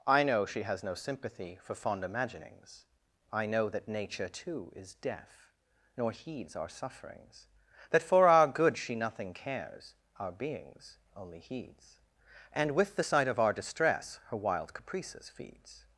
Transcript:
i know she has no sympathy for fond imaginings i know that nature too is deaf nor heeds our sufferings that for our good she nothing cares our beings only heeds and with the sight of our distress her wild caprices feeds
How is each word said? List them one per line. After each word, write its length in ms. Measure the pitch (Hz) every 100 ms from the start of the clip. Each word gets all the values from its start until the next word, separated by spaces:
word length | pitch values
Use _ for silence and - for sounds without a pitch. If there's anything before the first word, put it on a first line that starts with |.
| -
i 160 | 139
know 220 | 143 113
she 180 | 98 117
has 200 | 101 92
no 120 | 101
sympathy 640 | 90 - 135 113 - 90 92
for 140 | -
fond 280 | 98 113 98
imaginings 840 | 92 113 123 117 - 98 - - _ _ _ _ _
i 140 | 107
know 240 | 107 113 107
that 180 | 101 -
nature 400 | 107 101 - 92
too 420 | - - 151 87
is 200 | - 95
deaf 560 | - 131 110 - - - _ _ _ _
nor 160 | - 117
heeds 440 | - 165 147 85
our 140 | - 80
sufferings 760 | - 131 - - - - - - _ _ - -
that 100 | 165
for 260 | - 185 185
our 200 | 165 151
good 300 | 131 160 113
she 180 | -
nothing 380 | 117 113 - 98
cares 600 | 87 139 127 71 - - _ _ -
our 140 | 95
beings 680 | 90 143 113 69 - - - _
only 240 | 98 90 85
heeds 580 | - 127 - - - _ _ _ _ - -
and 180 | - 151
with 240 | 143 202
the 80 | -
sight 260 | 165 151 131
of 120 | 117
our 140 | 110
distress 680 | 101 - - 160 92 - - -
her 80 | 110
wild 360 | 101 87 82
caprices 560 | - - 190 - - -
feeds 560 | - - - - - _